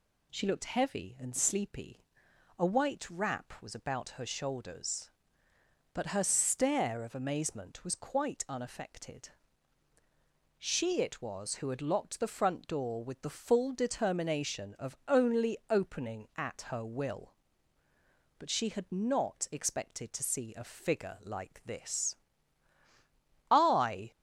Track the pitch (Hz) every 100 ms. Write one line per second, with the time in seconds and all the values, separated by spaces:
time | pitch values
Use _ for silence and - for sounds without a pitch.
0 | _ _ _ - 196 175 - 240 269 113
1 | 92 131 127 120 - 202 202 - 78 -
2 | _ _ _ _ _ - 180 233 285 -
3 | - 170 202 127 - - - 110 - 127
4 | - - 120 - 139 131 101 85 - -
5 | - _ _ _ _ _ _ _ _ -
6 | 156 202 185 - - - 262 285 143 117
7 | 117 135 135 147 156 113 92 - 90 -
8 | - 185 285 - - 131 123 - 139 -
9 | - - - _ _ _ _ _ _ _
10 | _ _ _ _ _ _ - - 339 349
11 | 156 - 113 98 107 - 139 127 147 185
12 | - - 226 - 196 170 - 156 123 113
13 | 117 131 151 - - 240 262 254 247 -
14 | 208 180 165 151 143 - 101 104 135 -
15 | - 262 240 233 226 208 _ 214 190 -
16 | 117 110 107 - 139 - - 120 113 117
17 | 139 98 - _ _ _ _ _ _ _
18 | _ _ _ _ 156 - 220 196 185 185
19 | 226 269 123 - - 147 - - - -
20 | 151 - - - 113 110 117 - - 147
21 | 92 - - 101 92 - - 101 - -
22 | - - _ _ _ _ _ _ _ _
23 | _ _ _ _ _ 269 330 196 120 95
24 | 113 _